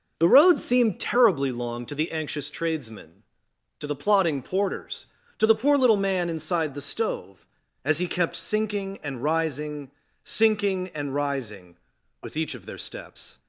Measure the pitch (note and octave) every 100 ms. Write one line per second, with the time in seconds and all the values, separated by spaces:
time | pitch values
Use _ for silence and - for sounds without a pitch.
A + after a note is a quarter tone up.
0 | _ _ E3+ B3+ F4+ D4+ - B3 A#3 -
1 | - A#3 A#3 C#3+ C#3 A#2+ A#2+ A#2+ A#2+ C#3+
2 | E3 D#3+ D3+ D3+ C3+ - E3 D#3+ A#2 G#2
3 | D#2+ F#2+ _ _ _ _ _ _ C#3+ C#3+
4 | - G3+ E3+ C#3+ - F#3+ G3 A2+ E2 -
5 | - _ _ _ G#3+ A3 C#4+ C#4+ B3+ G#3
6 | G3 F#3 F3 E3 - E3+ D#3 C#3 - -
7 | A3 A#2+ F#2 F#2+ _ _ _ _ C#3 D#3
8 | F3+ F3+ E3+ - - G#3+ G#3+ G#3 G3 G3
9 | D3 B2+ C#3+ E3 D#3+ C3+ D3+ D3+ C3+ _
10 | _ _ - - A3 G#3+ G3+ F#3+ F#3 D3+
11 | C#3+ C#3 C#3+ C#3 A2+ G2+ F2+ E2+ _ _
12 | _ _ A2+ D3+ D#3+ A#2 F#2 F#2+ - A2+
13 | E2+ - - -